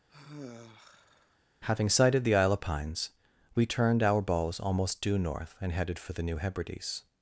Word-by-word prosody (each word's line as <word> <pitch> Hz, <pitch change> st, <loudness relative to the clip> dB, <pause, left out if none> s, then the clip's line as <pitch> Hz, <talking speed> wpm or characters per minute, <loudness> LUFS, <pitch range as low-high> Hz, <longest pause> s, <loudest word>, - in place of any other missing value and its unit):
Having 110 Hz, -2 st, 0 dB
sighted 130 Hz, +3 st, +6 dB
the 110 Hz, -2 st, +4 dB
Isle 95 Hz, 0 st, +6 dB
of 100 Hz, -, 0 dB
Pines 80 Hz, -1 st, -4 dB, 0.4 s
we 115 Hz, -, +4 dB
turned 115 Hz, 0 st, +2 dB
our 105 Hz, 0 st, +4 dB
bows 85 Hz, -3 st, -2 dB
almost 95 Hz, -1 st, -2 dB
due 100 Hz, -1 st, 0 dB
north 80 Hz, -2 st, -5 dB
and 95 Hz, -2 st, -4 dB
headed 90 Hz, 0 st, -3 dB
for -, -, -12 dB
the 85 Hz, -, -6 dB
New 85 Hz, -1 st, -4 dB
Hebrides. 90 Hz, 0 st, -6 dB
95 Hz, 160 wpm, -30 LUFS, 85-105 Hz, 0.4 s, sighted